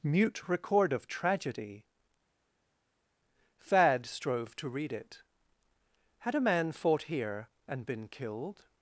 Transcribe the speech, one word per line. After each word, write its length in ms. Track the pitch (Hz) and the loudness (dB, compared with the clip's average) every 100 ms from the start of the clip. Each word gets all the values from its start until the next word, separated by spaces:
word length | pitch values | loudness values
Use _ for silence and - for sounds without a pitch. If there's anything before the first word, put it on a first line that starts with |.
Mute 460 | 151 170 - - - | 2 2 2 -2 -4
record 440 | 175 - 202 185 | -4 2 2 4
of 120 | 127 | 0
tragedy! 800 | - - 175 196 143 123 107 104 _ _ _ _ _ _ _ _ _ _ _ _ _ _ _ _ _ _ | -4 -2 0 0 -4 -8 -10 -14 _ _ _ _ _ _ _ _ _ _ _ _ _ _ _ _ _ _
Thad 440 | - 190 170 127 | 2 6 8 6
strove 520 | 117 - 143 123 117 - | -2 -6 -2 -2 -4 -8
to 120 | 143 | -8
read 240 | 131 151 | -6 -6
it. 260 | 110 - - _ _ _ _ _ _ _ _ _ _ | -8 -10 -20 _ _ _ _ _ _ _ _ _ _
Had 140 | 233 | -2
a 60 | 294 | 2
man 320 | 247 175 165 | 4 4 0
fought 300 | - 175 156 | 0 2 2
here 460 | - 151 107 104 107 _ - | 0 -4 -2 -6 -10 _ -10
and 180 | 131 117 | -8 -6
been 220 | 113 107 | -8 -8
killed? 560 | - 120 107 160 202 _ _ | -8 -8 -6 -8 -12 _ _